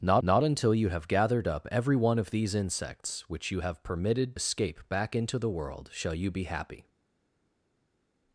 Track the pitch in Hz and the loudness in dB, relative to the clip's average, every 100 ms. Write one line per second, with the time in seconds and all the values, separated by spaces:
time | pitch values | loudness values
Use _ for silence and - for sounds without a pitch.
0 | 87 104 90 101 151 143 117 110 104 82 | 6 4 6 4 4 2 4 4 2 -2
1 | 80 95 107 120 90 73 - 120 127 135 | 2 2 4 2 0 -4 -2 -2 2 2
2 | 113 117 104 110 107 104 98 - 65 - | 4 2 0 -2 0 0 -2 -4 -8 -10
3 | - - - 80 - 95 87 85 - 85 | -10 -10 -8 -8 -4 -4 -4 -6 -6 -2
4 | 95 117 131 - - - 95 - - 95 | 0 0 -2 -4 -6 -2 -4 -4 -6 -4
5 | 107 120 113 123 113 85 71 - - - | -2 -2 -2 -2 -2 -4 -6 -10 -14 -6
6 | 87 82 95 92 92 80 76 - _ _ | -4 -2 -2 -4 -4 -6 -6 -14 _ _
7 | _ _ _ _ _ _ _ _ _ _ | _ _ _ _ _ _ _ _ _ _
8 | _ _ _ | _ _ _